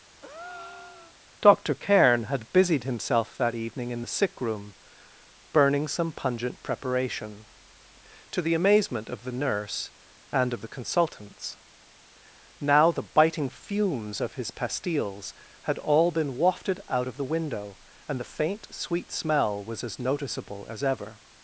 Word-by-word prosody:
Doctor 205 -1 +7
Cairn 125 - +5
had 125 -4 -4
busied 180 -8 +5
himself 120 -2 -1
that 120 -2 +1
evening 120 +2 -5
in 120 0 -5
the 120 - -8
sick 195 -9 0
room, 105 -3 -4 0.8
burning 145 0 +5
some 165 +2 -1
pungent 125 -3 -4
preparation, 125 -5 -3 0.9
to 180 - -1
the 165 0 +2
amazement 185 - +3
of 110 - -8
the 125 +1 -7
nurse 115 -6 -2 0.4
and 125 -1 +2
of 120 - -6
the 115 - -9
consultants. 125 - -3 1.0
Now 145 +3 +6
the - - -4
biting 155 -3 +3
fumes 145 - -3
of - - -4
his - - -4
pastilles 100 - -3 0.3
had - - -1
all 160 +3 +4
been 150 -6 -2
wafted 185 +3 +1
out 125 0 0
of 130 - -7
the 140 - -3
window 130 - -4 0.3
and 135 -4 -4
the - - -5
faint 190 +8 -4
sweet 170 0 -4
smell 145 -10 0
was 115 +2 -7
as 115 -5 -6
noticeable 125 -6 -4
as 115 +5 -5
ever. 110 -5 -2
130 Hz, 140 wpm, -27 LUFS, 115-160 Hz, 1.0 s, Doctor